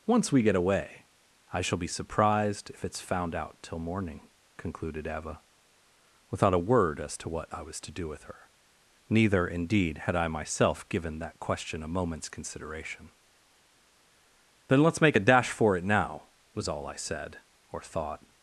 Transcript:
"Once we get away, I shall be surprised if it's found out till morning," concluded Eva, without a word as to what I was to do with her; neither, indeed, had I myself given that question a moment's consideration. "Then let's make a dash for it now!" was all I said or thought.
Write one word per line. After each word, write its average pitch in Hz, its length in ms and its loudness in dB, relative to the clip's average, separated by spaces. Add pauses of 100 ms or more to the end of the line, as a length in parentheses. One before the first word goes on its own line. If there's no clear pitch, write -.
"Once 233 260 2
we 135 100 6
get 107 140 4
away, 92 500 0 (480)
I 90 80 -2
shall 90 160 0
be 85 100 -4
surprised 107 840 0
if - 120 -10
it's - 160 -8
found 87 360 -4
out 78 260 -8
till - 160 -10
morning," 82 540 -8 (260)
concluded 78 480 -8
Eva, 78 380 -8 (880)
without 101 240 4
a 87 100 2
word 95 340 4
as 71 200 -10
to - 100 -10
what 80 240 -6
I 80 80 -10
was 78 200 -12
to - 100 -14
do 82 160 -8
with 76 160 -12
her; - 260 -20 (600)
neither, 104 360 4
indeed, 85 520 0
had - 160 -4
I 85 120 2
myself 80 640 0
given 80 300 -4
that 82 200 -12
question - 440 -6
a 80 120 -6
moment's 85 340 -4
consideration. - 840 -12 (1600)
"Then 135 120 6
let's 160 200 4
make 156 160 6
a - 40 6
dash 120 300 6
for 104 260 4
it 87 80 -2
now!" 87 460 0 (240)
was 107 160 -6
all 73 180 -6
I 71 80 -10
said - 440 -10 (280)
or - 140 -12
thought. 76 420 -8 (200)